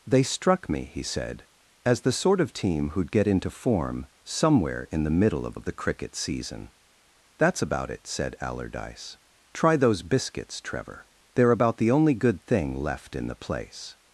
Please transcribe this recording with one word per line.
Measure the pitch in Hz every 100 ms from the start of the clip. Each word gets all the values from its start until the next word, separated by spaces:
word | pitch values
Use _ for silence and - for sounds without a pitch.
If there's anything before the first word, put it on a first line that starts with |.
| -
"They | 131
struck | 131 - - 185 -
me," | 71
he | 65 -
said, | - - 60 62 - _ _ _
"as | 120 123
the | 135
sort | - 180 196
of | 151
team | - 101 78 73
who'd | 85 82
get | 110 101
into | 95 87
form | - 135 98 65 64 67 _
somewhere | - - 160 143 73 62 -
in | 80
the | 78
middle | 82 107 73
of | 60
of | 58 73
the |
cricket | - - 76 65 -
season." | - 67 58 55 52 _ _ _ _ _ _ _
"That's | 160 -
about | 76 67 65
it," | 58 -
said | - 67 -
Allardyce. | 64 62 58 58 55 58 - - _ _ _
"Try | - 160 160
those | 123 104
biscuits, | 87 131 - - - -
Trevor. | - 64 - - - _ _ -
They're | 120
about | 117 117 -
the | 113
only | 139 156 113
good | 120 92 -
thing | 113 71 65
left | 73 65 - 65
in | 60
the | -
place." | - 62 55 - - - _